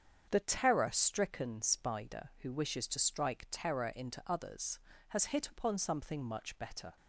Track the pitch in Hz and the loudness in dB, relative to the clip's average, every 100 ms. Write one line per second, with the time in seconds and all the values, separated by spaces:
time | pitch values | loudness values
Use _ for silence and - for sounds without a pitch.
0 | - - - 202 - - 262 196 117 - | -20 -20 2 2 2 4 6 6 4 4
1 | - - 196 - 123 110 - - 127 110 | 2 2 0 0 -4 -2 0 0 0 -2
2 | - - - - 127 135 147 131 - - | -4 -8 -10 -10 -6 -2 -2 -2 -4 0
3 | - - 139 117 - - 170 135 117 113 | 0 2 -2 -2 -8 -4 -2 0 -2 -4
4 | 127 - - 175 - 104 - - - - | -8 -8 -4 -2 -4 -8 -8 -8 -14 -20
5 | - 208 - 294 - - 233 202 - 156 | -4 -2 2 0 -2 -2 0 2 0 -2
6 | - 151 123 110 - - 113 - 85 - | -2 -4 -2 -4 -6 -8 -8 -8 -12 -14